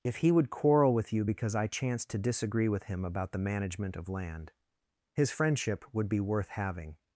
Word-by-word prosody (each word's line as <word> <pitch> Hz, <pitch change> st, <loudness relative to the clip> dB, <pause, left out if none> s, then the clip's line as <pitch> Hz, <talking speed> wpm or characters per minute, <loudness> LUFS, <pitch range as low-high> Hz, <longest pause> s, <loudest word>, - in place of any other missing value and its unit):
"If 125 Hz, -1 st, -2 dB
he 165 Hz, -, +5 dB
would 165 Hz, -6 st, +5 dB
quarrel 150 Hz, -2 st, +6 dB
with 115 Hz, -2 st, -1 dB
you 110 Hz, -1 st, +1 dB
because 110 Hz, +1 st, -2 dB
I 105 Hz, 0 st, +1 dB
chanced 125 Hz, -1 st, -3 dB
to 110 Hz, -, -3 dB
disagree 115 Hz, 0 st, 0 dB
with 100 Hz, -2 st, -1 dB
him 95 Hz, -3 st, -5 dB
about 95 Hz, +2 st, -5 dB
the 105 Hz, -, -5 dB
management 100 Hz, -1 st, -3 dB
of 85 Hz, +3 st, -10 dB
land, 85 Hz, -4 st, -8 dB, 0.6 s
his 145 Hz, -3 st, +3 dB
friendship 145 Hz, -9 st, 0 dB
would 110 Hz, -2 st, -1 dB
be 105 Hz, -1 st, +1 dB
worth 100 Hz, -1 st, -1 dB
having." 90 Hz, -7 st, -6 dB
105 Hz, 200 wpm, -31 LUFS, 95-120 Hz, 0.6 s, quarrel